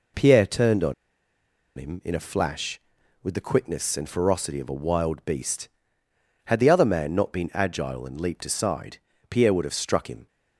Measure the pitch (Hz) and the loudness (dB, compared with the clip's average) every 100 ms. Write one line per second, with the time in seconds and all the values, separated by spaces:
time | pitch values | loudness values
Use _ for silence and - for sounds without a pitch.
0 | _ - 139 127 98 - 120 104 80 - | _ 2 6 8 6 2 2 4 0 -4
1 | _ _ _ _ _ _ _ - 69 90 | _ _ _ _ _ _ _ -12 -10 -8
2 | 85 85 - 98 80 73 - - _ _ | -6 -6 -4 -2 -2 -4 -10 -10 _ _
3 | _ _ 92 92 - 131 - 80 - 71 | _ _ -8 -8 0 0 0 -6 -4 -6
4 | 73 87 92 90 - 71 64 69 80 85 | -6 0 2 2 -2 -6 -8 -6 -2 0
5 | 82 76 - 71 - - - _ _ _ | 0 -4 -4 -6 -6 -8 -10 _ _ _
6 | _ _ _ _ - 113 127 185 131 85 | _ _ _ _ -2 4 6 6 4 2
7 | 73 90 - 92 85 - 95 82 69 64 | 0 -2 -2 -4 -4 -2 -2 -2 -6 -6
8 | 65 67 87 80 - - 107 78 - - | -10 -6 -6 -6 -8 -2 -2 -4 -10 -20
9 | _ _ _ 120 117 92 71 - - 87 | _ _ _ 4 4 4 0 -6 0 -2
10 | - 57 - _ _ | -2 -14 -16 _ _